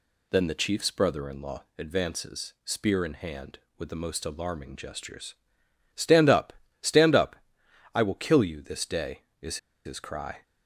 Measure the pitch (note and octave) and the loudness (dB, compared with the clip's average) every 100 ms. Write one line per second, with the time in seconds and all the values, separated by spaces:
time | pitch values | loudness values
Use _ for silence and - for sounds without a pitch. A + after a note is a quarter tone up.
0 | _ _ _ F#2 F2 D#2 - G2+ - - | _ _ _ 0 0 -4 -2 -2 -4 0
1 | F#2 D2 C#2+ C#2 C#2 C#2+ _ - E2 F2+ | 0 0 -10 -10 -10 -12 _ -14 -6 -4
2 | F2 D#2+ - - - _ - - G#2+ F#2+ | -4 -6 -10 -12 -14 _ -10 -2 0 0
3 | E2+ C#2 F2 C#2 C2+ - _ _ E2 E2 | -2 -6 -10 -10 -14 -20 _ _ -10 -8
4 | E2 - E2 D2+ F2 E2+ C2+ C2+ C#2+ - | -6 -6 -8 -8 -8 -8 -12 -14 -12 -12
5 | - - - - _ _ _ _ _ - | -14 -14 -16 -18 _ _ _ _ _ -12
6 | - D#3+ D3 G2+ - - _ _ - D3 | 6 8 8 6 2 -20 _ _ 4 6
7 | D#3+ C3 D2 - _ _ _ _ _ A2+ | 8 6 4 -4 _ _ _ _ _ -2
8 | G#2 F#2 - D#3 F#2 D2+ C#2 D#2 - E2+ | 0 -2 4 4 4 -4 -10 -8 -4 -4
9 | C#2 C#2 _ _ D2+ - _ _ - C2+ | -4 -10 _ _ -10 -10 _ _ -14 -14
10 | - D2+ C#2+ - _ _ | -10 -8 -8 -12 _ _